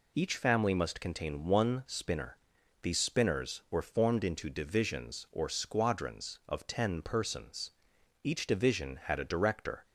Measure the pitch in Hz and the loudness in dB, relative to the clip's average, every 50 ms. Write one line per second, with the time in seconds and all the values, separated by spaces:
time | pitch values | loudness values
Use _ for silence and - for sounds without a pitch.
0 | _ _ _ 143 180 - - - - 127 117 113 110 98 95 90 87 82 - - | _ _ _ -2 -2 -2 -4 0 4 4 4 6 6 4 4 4 2 0 -2 -6
1 | - 87 80 - 85 78 73 71 80 87 95 104 110 120 127 131 131 - - - | -6 -6 -4 -4 -4 -6 -4 -4 2 4 6 6 6 4 2 -2 -4 -8 -10 -8
2 | - - 85 78 67 - - _ _ _ _ _ _ _ _ _ - 90 85 - | -4 -4 -4 -4 -4 -8 -12 _ _ _ _ _ _ _ _ _ -4 -2 0 0
3 | - - - 123 120 98 76 67 65 - - - _ _ - 85 - - _ - | -2 0 2 2 4 4 2 0 -2 -6 -10 -12 _ _ -4 -4 -4 0 _ 2
4 | 113 117 117 113 98 90 82 - - 78 69 85 76 73 95 110 110 - - 65 | 4 4 4 2 0 0 -2 -2 -6 -6 -6 -6 -6 0 0 0 0 0 -2 -6
5 | 60 57 - - - _ - - 80 71 - - - - - 107 110 120 113 90 | -8 -10 -12 -12 -14 _ -4 -4 -4 -2 -2 -6 -6 -2 0 2 2 2 0 0
6 | 73 60 55 50 - - - - _ - 73 - - - - - 117 101 87 82 | -4 -8 -8 -8 -12 -12 -12 -14 _ -6 -6 -6 -6 -6 -2 0 0 0 0 -2
7 | - - - 113 107 - - 64 53 60 - - - - _ _ _ _ _ _ | -4 -2 -2 -2 -2 -2 -6 -8 -10 -12 -10 -10 -10 -10 _ _ _ _ _ _
8 | _ _ _ _ - 139 165 - - - 110 95 107 131 117 90 73 67 67 71 | _ _ _ _ -4 -4 -4 -4 0 0 0 4 4 2 2 2 -4 -6 -8 -10
9 | - - 76 71 71 73 85 82 98 107 107 - _ - - - - _ | -4 -4 -2 -2 -2 -2 0 2 2 2 2 0 _ -8 -8 -8 -12 _